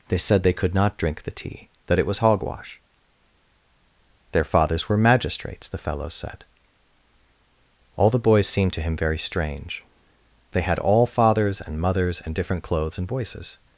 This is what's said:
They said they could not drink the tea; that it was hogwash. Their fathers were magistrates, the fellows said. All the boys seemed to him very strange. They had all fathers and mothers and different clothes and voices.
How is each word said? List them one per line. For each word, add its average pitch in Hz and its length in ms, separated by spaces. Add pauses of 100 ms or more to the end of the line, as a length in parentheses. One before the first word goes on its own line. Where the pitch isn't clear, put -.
They 98 80
said 92 260
they 92 100
could 90 220
not 101 220
drink 78 260
the - 80
tea; - 380 (180)
that 87 120
it 78 60
was 101 140
hogwash. - 640 (1500)
Their 82 100
fathers 80 460
were 104 80
magistrates, - 720
the - 80
fellows 73 360
said. - 320 (1500)
All 101 140
the 120 100
boys 110 280
seemed 95 260
to - 80
him 80 160
very 80 200
strange. 73 680 (680)
They 92 100
had 87 180
all 110 260
fathers 110 560
and 78 180
mothers 90 460
and 80 80
different 90 300
clothes 80 340
and 90 100
voices. 110 520 (180)